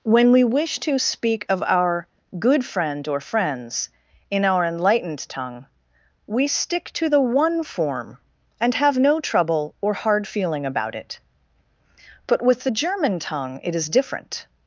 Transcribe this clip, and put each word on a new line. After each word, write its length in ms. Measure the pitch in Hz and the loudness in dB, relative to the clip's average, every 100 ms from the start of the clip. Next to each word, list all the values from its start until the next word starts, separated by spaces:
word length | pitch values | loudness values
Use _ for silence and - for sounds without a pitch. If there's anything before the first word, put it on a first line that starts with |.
When 280 | - 233 247 | 4 6 8
we 120 | 254 | 6
wish 360 | 247 262 320 - | 6 2 -2 -4
to 180 | - 269 | -2 0
speak 480 | - - 233 220 - | -2 -2 -2 -2 -2
of 140 | 185 | -2
our 460 | - 185 180 175 170 _ _ 175 | 2 2 2 -2 -6 _ _ 0
"good 260 | 214 285 | 2 2
friend 420 | 247 190 156 147 147 | 0 -2 -2 -4 -4
or 120 | 143 | -4
friends," 680 | - 226 170 127 117 - - _ _ _ _ | -2 -2 0 -4 -6 -8 -8 _ _ _ _
in 120 | 202 | 0
our 220 | 196 185 | 2 2
enlightened 540 | 170 170 185 226 165 151 - | 0 0 2 2 -2 -8 -8
tongue, 380 | - 127 123 - _ _ _ _ _ | -8 -8 -10 -18 _ _ _ _ _
we 220 | - 220 285 | -6 -2 -2
stick 420 | - - 349 - | -2 -4 -6 -6
to 140 | - 320 | -4 2
the 140 | 285 | 2
one 420 | 254 254 320 330 | 2 2 2 0
form 540 | 311 - 151 131 98 123 _ _ _ _ | -4 -2 -2 -2 -8 -18 _ _ _ _
and 140 | 240 | -2
have 240 | 240 285 262 | 2 2 4
no 220 | 269 311 | 2 2
trouble 560 | - 196 160 160 147 _ | 0 0 2 0 -2 _
or 140 | 208 | -4
hard 340 | 202 220 208 202 | -2 0 0 0
feeling 380 | 208 180 147 | -2 -2 -2
about 300 | 139 135 110 | -2 -4 -4
it; 240 | 110 - - _ _ _ _ _ _ _ _ - - | -8 -12 -18 _ _ _ _ _ _ _ _ -20 -20
but 160 | - 240 | -2 2
with 220 | 247 247 | 4 2
the 80 | 269 | 0
German 500 | 220 330 392 285 180 | -2 -2 0 0 0
tongue 400 | - 151 131 131 | -4 -4 -6 -6
it 100 | - | -4
is 140 | 165 156 | -4 0
different. 580 | 226 269 - - - - _ | 0 0 -10 -8 -14 -14 _